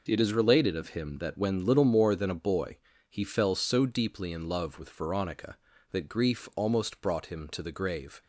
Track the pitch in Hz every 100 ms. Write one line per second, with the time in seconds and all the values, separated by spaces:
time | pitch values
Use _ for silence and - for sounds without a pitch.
0 | - 110 107 113 110 139 120 80 - -
1 | 76 71 80 - 98 95 92 135 139 110
2 | 110 98 98 85 101 90 69 - _ _
3 | _ - 101 - 101 92 - 123 135 120
4 | 113 - 90 82 82 87 82 - 80 -
5 | 80 95 92 - - - _ _ _ 95
6 | 76 110 123 117 - - 107 117 104 -
7 | 98 82 - 82 78 - 85 76 95 82
8 | 69 -